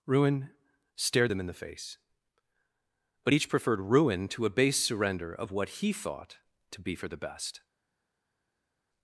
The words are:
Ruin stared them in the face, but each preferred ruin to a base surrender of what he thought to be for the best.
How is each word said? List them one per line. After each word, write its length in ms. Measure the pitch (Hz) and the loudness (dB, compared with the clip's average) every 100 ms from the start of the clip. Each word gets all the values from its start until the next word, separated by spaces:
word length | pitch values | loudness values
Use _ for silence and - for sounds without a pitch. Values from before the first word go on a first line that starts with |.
Ruin 440 | - 135 143 143 135 _ _ _ _ | 4 4 4 2 -4 _ _ _ _
stared 360 | - - 127 120 | -6 0 4 4
them 120 | 95 | 2
in 60 | 90 | -4
the 60 | |
face, 460 | 85 80 82 - - _ _ _ _ _ _ _ _ _ _ _ _ | -8 -12 -12 -14 -16 _ _ _ _ _ _ _ _ _ _ _ _
but 100 | - | 2
each 160 | 147 - | 2 4
preferred 320 | 143 - 107 | 0 2 0
ruin 480 | 95 131 156 90 98 | 4 4 6 2 -2
to 160 | - | -2
a 60 | 107 | 0
base 280 | 92 135 135 | 2 2 2
surrender 540 | - 110 101 92 85 | -2 0 0 -2 -8
of 180 | 87 113 | -8 -6
what 180 | 98 98 | -4 -4
he 220 | - 208 | -2 -4
thought 460 | 196 - 71 - - _ _ _ | -4 -6 -8 -14 -20 _ _ _
to 100 | - | -10
be 140 | 92 | -8
for 140 | 82 87 | -6 -8
the 80 | 76 | -10
best. 440 | 78 - - - _ _ _ _ _ _ _ _ _ _ _ _ _ _ | -12 -10 -12 -12 _ _ _ _ _ _ _ _ _ _ _ _ _ _